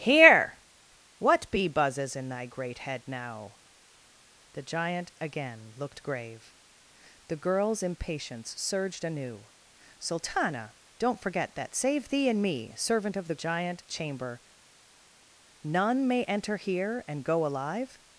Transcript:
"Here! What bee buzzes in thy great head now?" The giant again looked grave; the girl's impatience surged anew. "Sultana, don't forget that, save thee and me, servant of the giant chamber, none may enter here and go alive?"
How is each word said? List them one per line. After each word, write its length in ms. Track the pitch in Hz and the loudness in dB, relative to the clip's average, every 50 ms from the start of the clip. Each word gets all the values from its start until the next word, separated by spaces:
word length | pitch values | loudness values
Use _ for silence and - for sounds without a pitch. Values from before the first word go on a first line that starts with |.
"Here! 600 | - 220 277 311 320 320 240 156 - - - - - - - - - - - - - - - - | 6 6 10 12 12 12 12 10 6 0 -6 -16 -20 -20 -20 -20 -20 -20 -20 -20 -20 -20 -10 2
What 260 | 185 269 339 - - - | 4 4 4 4 2 -2
bee 160 | - 190 196 | 0 0 0
buzzes 480 | 170 139 156 147 139 123 139 139 127 - | 2 4 2 2 2 2 -2 -6 -4 -6
in 140 | 139 131 131 | -6 -6 -6
thy 180 | 127 123 127 | -6 -8 -10
great 320 | 123 - - 131 123 120 - | -10 -8 -8 -8 -8 -8 -8
head 240 | - 139 135 123 - | -8 -8 -8 -8 -8
now?" 520 | 135 135 123 120 120 113 107 107 101 107 - - - - - - - - - - - - - - - - - - - - | -8 -8 -8 -8 -10 -10 -10 -12 -14 -16 -20 -20 -20 -20 -20 -20 -20 -20 -20 -20 -20 -20 -20 -20 -20 -20 -20 -20 -14 -12
The 100 | 147 135 | -12 -8
giant 480 | - - 165 170 170 175 175 175 - - - | -4 -4 -2 -2 -2 -2 -4 -6 -8 -10 -10
again 520 | 160 156 - 156 139 127 117 110 110 110 110 | -10 -6 -6 -6 -6 -6 -8 -12 -16 -18 -10
looked 260 | 123 143 139 - - | -8 -8 -8 -8 -10
grave; 540 | - 147 139 123 117 113 113 110 - - - - - - - - - - - - - - - - - | -6 -6 -6 -6 -6 -10 -14 -16 -20 -20 -20 -20 -20 -20 -20 -20 -20 -20 -20 -20 -20 -20 -20 -20 -10
the 80 | - 170 | -8 -8
girl's 480 | 147 - 180 185 196 202 214 220 202 190 | -4 0 0 2 2 2 0 0 0 -2
impatience 720 | 180 175 - - - 160 143 - - 127 113 113 - - | -4 -4 -4 -4 -4 -4 -6 -6 -10 -10 -10 -10 -12 -8
surged 460 | - - - 202 190 190 190 175 - - | -6 -4 -2 -2 0 -2 -2 -4 -4 -6
anew. 460 | 165 160 147 135 123 113 101 107 - - - - - - - - - - - | -4 -4 -4 -6 -6 -8 -10 -14 -20 -20 -20 -20 -20 -20 -20 -20 -20 -18 -10
"Sultana, 760 | - - 170 165 - - - 381 320 190 147 117 110 110 - - - - - | -6 -4 -4 -4 -4 -2 0 0 0 0 -2 -4 -8 -10 -16 -20 -20 -20 -6
don't 240 | - 214 254 233 - | 0 0 0 0 0
forget 320 | - 196 170 185 143 - - | -4 -2 0 0 -2 -2 -4
that, 220 | 151 127 - - | -8 -8 -6 -4
save 340 | - - 262 285 294 - - | 0 0 2 0 0 -2 0
thee 180 | 277 277 277 254 | 0 2 2 2
and 120 | 226 208 | 2 2
me, 320 | 202 196 156 123 110 110 110 | 2 0 0 -2 -6 -10 -8
servant 400 | - - - 233 220 196 208 185 | -6 0 0 0 0 0 -2 -4
of 120 | 202 180 | -4 -4
the 80 | 165 165 | -4 -6
giant 480 | - - 165 165 170 175 175 175 170 - - | -4 -2 -4 -2 -2 -4 -4 -6 -8 -10 -12
chamber, 520 | - - 165 151 139 123 127 123 120 123 - - - - - - - - - - - - - - - - - - - - - - - - | -8 -8 -6 -6 -6 -6 -6 -8 -8 -10 -16 -20 -20 -20 -20 -20 -20 -20 -20 -20 -20 -20 -20 -20 -20 -20 -20 -20 -20 -20 -20 -20 -20 -10
none 460 | - 151 156 180 196 220 247 269 269 | -6 0 2 2 2 4 2 2 2
may 160 | 254 247 247 214 | 2 2 0 0
enter 320 | - 202 208 - - 208 | 0 -2 -4 -2 -4 -4
here 480 | 185 - 202 185 180 190 208 233 247 - | -4 -2 -2 -2 -2 -2 -2 -4 -6 -6
and 160 | - 147 147 | -8 -8 -4
go 240 | 127 - 160 165 160 | 0 0 2 2 2
alive?" 540 | 147 139 131 135 147 170 226 262 254 - - - - - | 0 -2 -2 -4 -4 -4 -4 -6 -8 -10 -20 -20 -20 -20